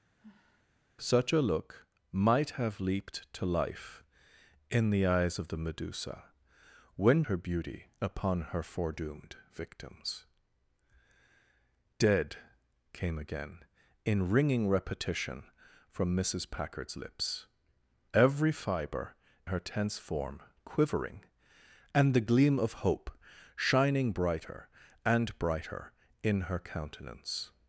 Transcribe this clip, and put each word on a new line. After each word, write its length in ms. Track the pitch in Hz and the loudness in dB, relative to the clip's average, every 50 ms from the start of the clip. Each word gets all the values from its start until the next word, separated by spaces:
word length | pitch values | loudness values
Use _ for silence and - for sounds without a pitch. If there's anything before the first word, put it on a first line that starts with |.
| _ _ _ _ _ 214 - _ _ _ _ _ _ _ _ _ _ _ _ - | _ _ _ _ _ -20 -20 _ _ _ _ _ _ _ _ _ _ _ _ -10
Such 320 | - - - - - - | 0 2 2 2 4 2
a 80 | 165 160 | 2 2
look 480 | 139 104 80 80 - _ - - - _ _ _ _ _ | 2 2 0 0 -2 _ -20 -20 -20 _ _ _ _ _
might 500 | - 95 98 110 120 139 151 - - - | -2 2 4 4 4 4 2 -2 -4 -4
have 200 | 123 110 98 - | -4 -4 -4 -2
leaped 500 | 95 92 95 98 - - - - - _ | -2 -2 -2 -2 -4 -8 -16 -16 -16 _
to 140 | - - - | -8 -4 -2
life 580 | 90 87 82 71 - - - - - - - - _ _ _ _ _ _ - - _ _ _ _ _ | 0 0 0 0 -2 -6 -12 -16 -18 -18 -20 -20 _ _ _ _ _ _ -20 -20 _ _ _ _ _
in 200 | - 120 113 107 | 0 2 2 4
the 160 | 104 98 95 | 4 4 4
eyes 340 | 92 90 90 90 87 - - | 4 4 4 2 0 0 -4
of 80 | 82 | -6
the 80 | - - | -6 -6
Medusa 800 | 80 82 82 80 - 85 85 - - - - - - - - _ _ _ _ _ _ - - - - - _ _ | -4 -4 -6 -4 -6 -8 -8 -6 -8 -8 -8 -10 -12 -16 -20 _ _ _ _ _ _ -20 -20 -20 -20 -20 _ _
when 260 | - 95 113 143 165 156 | 4 6 6 6 6 4
her 100 | - 101 | 2 0
beauty 520 | 87 - 87 87 85 82 - - - - _ _ _ | -2 0 -2 -2 -2 -2 -4 -10 -12 -16 _ _ _
upon 560 | 107 95 _ - - 98 92 87 80 - - | -6 -4 _ -2 -2 0 0 0 -2 -4 -4
her 80 | 85 78 | -6 -6
foredoomed 720 | - - - 87 80 78 - 80 76 76 76 - - - - - _ | -6 -6 -4 -4 -4 -4 -6 -8 -8 -8 -12 -16 -18 -20 -20 -20 _
victims. 720 | _ - 80 - - - - 65 - - - - - - - _ _ _ _ _ _ _ _ _ _ _ _ _ _ - _ _ _ _ _ _ _ _ _ _ _ _ _ _ _ _ _ _ _ | _ -12 -12 -12 -12 -18 -18 -18 -18 -12 -12 -12 -12 -12 -16 _ _ _ _ _ _ _ _ _ _ _ _ _ _ -20 _ _ _ _ _ _ _ _ _ _ _ _ _ _ _ _ _ _ _
"Dead!" 400 | _ 117 104 101 90 76 73 - - - - _ _ _ _ _ _ _ _ - | _ 4 6 6 4 2 -2 -8 -18 -20 -20 _ _ _ _ _ _ _ _ -8
came 240 | - 95 87 82 | -4 -4 -4 -4
again 480 | 78 73 - - 71 73 76 82 82 - _ _ _ _ _ _ _ _ | -4 -6 -8 -8 -8 -8 -12 -14 -20 -20 _ _ _ _ _ _ _ _
in 240 | 113 107 101 92 90 | 0 2 2 2 4
ringing 400 | 101 131 151 147 131 120 110 98 | 4 4 4 4 2 2 2 2
repetition 720 | 98 92 - - 104 _ - - - - - - 64 67 - - _ _ - - - - _ _ | 2 0 0 -4 -8 _ -4 -4 -4 -4 -6 -8 -8 -12 -14 -20 _ _ -20 -20 -20 -20 _ _
from 260 | _ - 95 87 90 | _ -2 0 2 2
Missus 300 | 92 92 - - 92 - | 0 0 0 -2 -4 -6
Packard's 500 | _ - - 78 - - - 65 - - | _ -6 -6 -6 -6 -6 -10 -10 -10 -10
lips, 520 | - - - _ - - - - - - _ _ _ _ _ _ _ _ _ _ _ _ _ - | -12 -12 -14 _ -8 -6 -6 -6 -10 -12 _ _ _ _ _ _ _ _ _ _ _ _ _ 6
every 400 | 104 120 135 143 143 156 151 - | 6 6 6 6 2 0 0 0
fiber 640 | - - 113 95 82 73 - - 62 - - - _ _ _ _ _ _ | -2 -4 -2 -2 -2 -4 -4 -6 -6 -6 -8 -14 _ _ _ _ _ _
her 160 | - 98 87 | -4 -4 -4
tense 380 | - - - 107 104 104 - - | -4 -4 -4 -2 -2 -2 -4 -8
form 420 | - - 87 73 67 67 71 71 - - _ _ _ | -8 -6 -4 -4 -4 -6 -8 -12 -18 -20 _ _ _
quivering 640 | - - - 151 147 - 78 62 - - - - _ _ _ _ _ _ - - - - - _ _ - | -4 0 0 2 2 2 -4 -4 -6 -10 -14 -20 _ _ _ _ _ _ -20 -20 -20 -20 -20 _ _ 2
and 200 | 143 139 139 123 | 4 4 6 4
the 120 | 127 107 | 4 4
gleam 320 | 107 117 127 139 147 139 131 | 4 6 6 6 6 4 2
of 260 | 101 113 - - - | 0 -2 -2 0 2
hope 260 | 98 76 - - - - _ - - - - - - _ | 2 2 2 -4 -16 -16 _ -20 -20 -20 -20 -20 -18 _
shining 560 | - - - - 131 139 143 139 135 131 117 95 | -4 0 2 4 4 4 4 2 2 0 0 0
brighter 560 | 95 90 87 85 80 - - - - - _ _ - - - - _ _ | 2 2 2 0 -2 -4 -10 -14 -14 -16 _ _ -20 -20 -20 -20 _ _
and 320 | 113 117 117 117 110 - _ | 2 2 2 2 -2 -4 _
brighter 520 | 85 85 80 80 - - - - - - _ _ _ _ _ _ - | -2 0 0 -2 -4 -8 -10 -10 -12 -14 _ _ _ _ _ _ 0
in 240 | 110 101 98 90 | 0 2 2 0
her 140 | - 92 85 | -2 -4 -4
countenance. 920 | _ - - 85 78 71 - - 73 64 55 - _ - - - - - _ _ _ | _ -6 -8 -6 -6 -6 -10 -14 -14 -14 -14 -14 _ -10 -8 -8 -10 -12 _ _ _